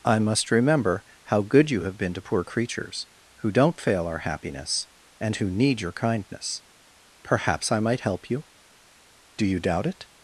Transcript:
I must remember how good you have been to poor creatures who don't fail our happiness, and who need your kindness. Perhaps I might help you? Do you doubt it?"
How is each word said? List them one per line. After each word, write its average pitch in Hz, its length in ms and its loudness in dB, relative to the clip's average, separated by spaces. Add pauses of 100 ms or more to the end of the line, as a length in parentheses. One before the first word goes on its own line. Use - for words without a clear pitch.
I 113 140 4
must 107 320 0
remember 117 520 2 (220)
how 107 160 2
good 139 300 6
you 104 100 0
have 95 160 -6
been 92 160 -2
to 92 80 -8
poor 92 220 0
creatures - 640 -6 (300)
who 110 140 -2
don't 135 280 4
fail 92 260 0
our 80 140 -6
happiness, - 680 -6 (320)
and 107 160 -2
who 101 140 -2
need 113 320 0
your 87 100 -6
kindness. - 720 -4 (640)
Perhaps - 480 0
I 110 80 2
might 113 220 0
help 92 280 -4
you? 135 160 -4 (880)
Do 107 100 0
you 95 140 2
doubt 90 260 0
it?" - 220 -6 (160)